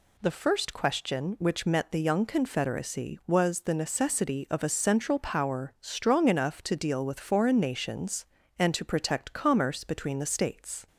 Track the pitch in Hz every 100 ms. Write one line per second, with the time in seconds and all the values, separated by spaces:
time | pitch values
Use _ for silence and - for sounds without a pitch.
0 | _ _ 175 - 285 403 - - 143 -
1 | - 131 151 208 175 165 175 165 - 165
2 | 156 160 220 320 254 - 135 117 131 -
3 | 123 - - 180 180 170 - 156 156 -
4 | 269 - 170 139 - 156 156 - - 220
5 | - 285 - 165 139 131 131 _ - -
6 | 226 285 302 165 135 - - 170 156 131
7 | 135 139 - 196 233 254 139 127 - 117
8 | 185 - - _ _ - 175 156 165 160
9 | - 139 - - 196 247 131 - - 156
10 | 147 139 147 - 160 - - - -